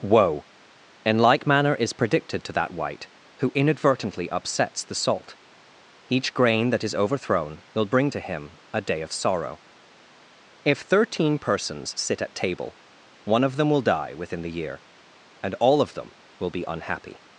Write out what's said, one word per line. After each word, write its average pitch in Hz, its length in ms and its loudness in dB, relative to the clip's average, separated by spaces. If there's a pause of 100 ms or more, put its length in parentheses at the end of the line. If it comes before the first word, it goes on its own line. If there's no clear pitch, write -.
Woe, 95 440 4 (600)
in 110 140 4
like 117 260 6
manner, 143 300 4
is 113 180 -2
predicted 113 520 -2
to - 80 -10
that 85 200 -2
wight 76 340 -6 (300)
who 127 160 0
inadvertently 135 760 0
upsets - 520 -4
the - 120 -10
salt; - 400 -2 (720)
each 127 260 -2
grain 117 380 2
that 117 120 -2
is 110 120 -4
overthrown 95 680 -2 (140)
will 110 100 2
bring 127 240 2
to 107 140 -4
him 76 380 -10 (120)
a 110 80 -2
day 87 220 -4
of 78 100 -8
sorrow. 82 480 -2 (1040)
If 143 160 2
thirteen 175 580 2
persons 80 600 -4
sit - 220 -4
at - 140 -8
table, 87 420 -4 (480)
one 113 180 4
of 131 140 0
them 151 120 2
will 147 120 4
die 78 320 0
within 85 260 -8
the 82 120 -6
year; 78 300 -6 (600)
and 98 160 -4
all 139 220 6
of - 140 -2
them 58 180 -12 (240)
will 90 120 -4
be 85 160 -4
unhappy. - 560 -8 (180)